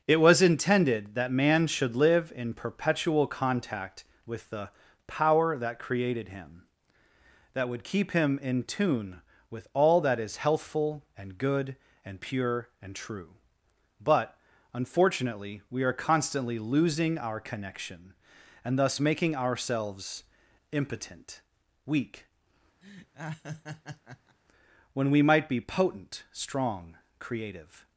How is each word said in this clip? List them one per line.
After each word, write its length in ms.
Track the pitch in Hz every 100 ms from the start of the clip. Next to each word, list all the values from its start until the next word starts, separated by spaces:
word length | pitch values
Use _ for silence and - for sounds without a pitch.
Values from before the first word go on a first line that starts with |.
| -
It 120 | 160
was 220 | 160 170
intended 720 | 185 156 - 202 147 110 101
that 180 | 110 127
man 360 | 127 143 160 160
should 280 | - 131
live 380 | 117 151 170 160
in 180 | - 117
perpetual 760 | 110 117 - - 156 175 156 135
contact 760 | - 131 123 - 104 95 - - _
with 240 | - 113 -
the 200 | 107 98 _ _ _ -
Power 500 | - 156 156 165 147
that 200 | 117 120
created 520 | - 123 123 117 95
him, 340 | 98 78 85 _ _ _ _ _ _ _ _ _
that 140 | 131 123
would 160 | 123
keep 300 | - 196 196
him 260 | 170 147 139
in 180 | 139 127
tune 600 | 120 - 202 123 98 90 _ _ _
with 160 | 113 -
all 260 | 139 151 175
that 180 | 147 120
is 160 | 107 -
healthful 680 | 151 156 - 151 151 151 _ -
and 180 | 98 92
good 400 | 135 139 135 131 _ _
and 160 | - 95
pure 480 | - 131 123 120 113 _
and 120 | 98
true, 360 | 98 - 104 82 98 _ _ _ _ _ _
but, 320 | 107 147 113 _ _ _ _
unfortunately, 880 | 123 127 170 185 - 127 107 101 104 _
we 120 | 127
are 120 | 131
constantly 640 | 123 - 160 - 139 120 117
losing 600 | 110 139 170 151 165 165
our 220 | 120 110
connection 720 | - 107 98 - - 87 92 _ _ - - - 123
and 120 | 131
thus 220 | 135 -
making 340 | 147 156 170
ourselves 920 | 143 127 123 - 117 104 98 - - _ _ _ _ _
impotent, 640 | 147 143 107 - 85 - - _ _ _ _ -
weak, 400 | 147 113 - _ _ _ _ _ _ 190 196 - - 156 156 143 156 151 156 - - - 127 _ _ _ _ _ _ _
when 180 | 135 139
we 120 | 147
might 260 | 147 156 151
be 140 | 123
potent, 640 | - - 185 101 92 - -
strong, 640 | - - 135 127 95 85 82 _ _
creative. 680 | - 117 107 90 78 - _